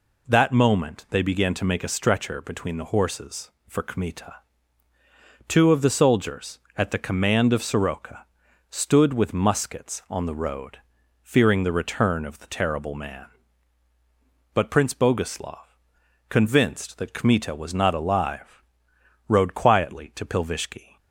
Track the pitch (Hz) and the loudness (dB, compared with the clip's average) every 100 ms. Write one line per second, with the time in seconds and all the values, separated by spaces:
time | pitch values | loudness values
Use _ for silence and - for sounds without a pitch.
0 | _ _ - 117 135 123 120 101 76 80 | _ _ 2 4 4 4 4 4 -2 -12
1 | _ 98 95 92 92 90 95 87 85 - | _ -2 0 2 0 0 -2 -2 -4 -2
2 | - 98 - 71 - - 87 82 76 107 | 0 0 -2 -10 -12 -10 -8 -8 -2 0
3 | 90 - 71 - - _ _ - - - | 0 -4 -14 -16 -16 _ _ -10 -8 -8
4 | 87 - - - _ _ _ _ _ _ | -8 -10 -20 -20 _ _ _ _ _ _
5 | _ _ _ _ - 160 165 151 135 - | _ _ _ _ 0 4 4 4 2 4
6 | 139 110 80 69 - - _ - 98 98 | 4 4 -2 -12 -16 -20 _ -6 -4 -4
7 | - 95 98 110 120 117 - 113 95 73 | -4 0 2 2 2 0 0 -2 -2 -4
8 | - - _ _ _ _ _ - - 143 | -14 -20 _ _ _ _ _ -10 2 4
9 | 151 127 101 90 101 101 - - - - | 4 2 -2 2 0 0 -6 -12 -14 -16
10 | _ 95 85 78 80 67 67 - _ _ | _ -6 -6 -4 -6 -8 -14 -20 _ _
11 | _ _ - 127 113 98 90 85 82 - | _ _ 0 4 4 4 0 -2 -4 0
12 | 104 82 76 - - - 87 73 73 71 | 0 0 -6 -14 -16 -4 -4 -4 -8 -10
13 | 71 67 65 _ _ _ _ _ _ _ | -12 -14 -20 _ _ _ _ _ _ _
14 | _ _ _ _ _ - 107 151 139 - | _ _ _ _ _ -4 0 2 0 2
15 | 127 120 85 - 71 - - _ _ _ | 0 2 -4 -8 -14 -14 -20 _ _ _
16 | _ _ _ 120 110 139 98 - - - | _ _ _ 0 4 2 2 -4 -16 -12
17 | 92 - 117 113 - 76 78 92 95 82 | -10 -2 2 2 0 -10 -6 0 2 2
18 | 82 98 76 71 - _ _ _ _ _ | 0 0 -2 -6 -16 _ _ _ _ _
19 | _ _ - 104 92 - 123 104 76 78 | _ _ 0 2 2 2 4 4 2 -8
20 | 76 - - 95 82 78 - - _ _ | -16 -14 -4 -4 -4 -6 -8 -12 _ _
21 | _ | _